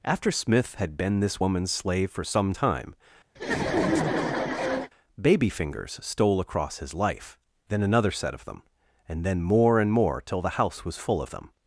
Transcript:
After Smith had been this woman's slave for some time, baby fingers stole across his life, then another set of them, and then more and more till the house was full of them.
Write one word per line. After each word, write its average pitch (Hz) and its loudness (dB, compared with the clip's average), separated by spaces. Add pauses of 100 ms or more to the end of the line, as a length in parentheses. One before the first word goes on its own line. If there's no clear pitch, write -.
After 185 0
Smith - 2
had 78 -4
been 101 2
this 101 0
woman's 92 2
slave 95 0
for - -6
some 98 0
time, 98 -2 (2250)
baby 135 4
fingers 67 -6
stole 101 2
across 80 -4
his 69 -10
life, 92 -4 (300)
then 104 0
another 104 4
set - -6
of - -18
them, - -12 (480)
and 82 -4
then 92 0
more 113 6
and 104 2
more 104 2
till - -4
the - -2
house 104 -2
was 85 -6
full 85 -2
of 64 -8
them. - -14 (140)